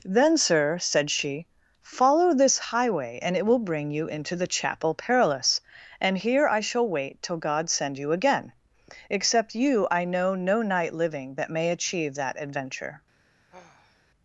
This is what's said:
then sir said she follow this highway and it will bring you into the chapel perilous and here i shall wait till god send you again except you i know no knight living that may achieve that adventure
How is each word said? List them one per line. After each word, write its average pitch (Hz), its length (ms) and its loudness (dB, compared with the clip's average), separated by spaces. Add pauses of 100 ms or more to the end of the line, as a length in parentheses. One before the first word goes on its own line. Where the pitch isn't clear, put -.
then 262 360 6
sir 156 400 2
said 147 320 0
she 147 340 -4 (340)
follow 311 540 4
this 262 240 4
highway 170 640 -2
and 180 160 0
it 175 80 0
will 233 140 6
bring 156 320 -2
you 151 160 -2
into 156 280 -6
the 175 120 -2
chapel - 480 -2
perilous 190 680 0 (380)
and 190 180 0
here 247 320 2
i 214 140 0
shall 240 260 -2
wait 139 340 -6
till 170 180 -6
god 156 300 -2
send 139 300 -4
you 143 140 -2
again 185 400 0 (560)
except 220 460 0
you 240 360 2
i 175 140 0
know 180 300 -2
no 190 260 0
knight 185 320 -2
living 147 440 -4
that 151 120 -4
may 165 220 -2
achieve 160 460 -4
that 131 220 -6
adventure 139 640 -8 (1200)